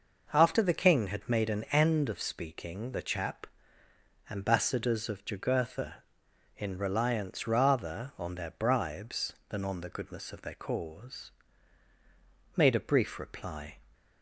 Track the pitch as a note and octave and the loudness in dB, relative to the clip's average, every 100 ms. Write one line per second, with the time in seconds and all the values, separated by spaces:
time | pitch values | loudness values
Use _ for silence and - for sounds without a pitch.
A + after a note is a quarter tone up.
0 | _ _ - D3+ E3 - F#3 - F#3 C#3+ | _ _ 0 6 6 6 2 4 6 6
1 | G2 G2+ - A#2 A2 G#2 A2+ D3 D#3+ D#3 | 2 -4 0 0 2 -2 0 4 4 4
2 | C3+ G2 - - E2 - F2 F#2 A#2+ G#2+ | 0 -2 -6 -6 -10 -8 -8 -6 -4 -4
3 | - G2+ G2 - - _ _ - - _ | -4 -4 -4 -6 -16 _ _ -20 -20 _
4 | _ _ - G2+ G2+ A2+ - B2 A#2+ A2 | _ _ -8 -4 2 2 4 -2 0 -2
5 | - G2+ - G2 - C3 A#2+ - - - | -2 -8 -6 -4 0 0 0 -6 -8 -10
6 | _ _ _ _ _ - G2+ F#2 G2 G2+ | _ _ _ _ _ -8 -6 -2 -2 0
7 | A#2+ A2+ F#2+ - - A2+ C3+ - F2 E2+ | 0 -2 -4 -8 0 2 4 2 -2 -8
8 | C3 - F2 F2+ E2 - A2+ B2+ E2 D#2 | -10 -8 -6 -4 -8 -2 2 2 0 -6
9 | A2+ - - - _ G2+ G2 F#2 F2 - | -8 -8 -8 -10 _ -4 -2 -4 -6 -8
10 | - F2 - G2+ E2 D#2+ - A2+ D#2+ E2 | -10 -10 -12 -10 -12 -10 -4 -4 -4 -10
11 | B2 - - _ _ _ _ _ _ _ | -14 -16 -18 _ _ _ _ _ _ _
12 | - - - _ _ - D3 A2+ - C#3+ | -20 -20 -20 _ _ 4 6 4 2 2
13 | G#2 - - - F#2 D#2 D2+ - - _ | 2 -6 -12 -8 -8 -8 -10 -16 -20 _
14 | _ _ | _ _